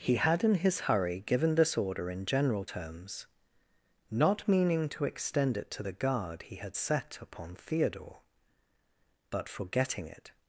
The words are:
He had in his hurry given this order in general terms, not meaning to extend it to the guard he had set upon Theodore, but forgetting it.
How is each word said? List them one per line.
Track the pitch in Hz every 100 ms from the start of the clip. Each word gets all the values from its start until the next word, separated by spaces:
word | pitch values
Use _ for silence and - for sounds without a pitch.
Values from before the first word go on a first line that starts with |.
He | -
had | 120 160 170
in | 220
his | 190 185 -
hurry | - 110 90 90
given | - 127 160
this | 160 156 -
order | 98 95 90
in | 92
general | 98 135 143 104
terms, | 98 95 82 85 95 - - _ _ _ _ _ _ _ _
not | 110 160 208 -
meaning | 190 180 165 156
to | -
extend | 143 - - 143 135 104
it | -
to | -
the | 98
guard | 92 131 127 90 82
he | - 92
had | 98
set | - - 151 - -
upon | - - 85
Theodore, | 90 - 160 131 95 78 - _ _ _ _ _ _ _ _ _ _ _
but | 98 -
forgetting | - 92 127 131 -
it. | 82 82 - _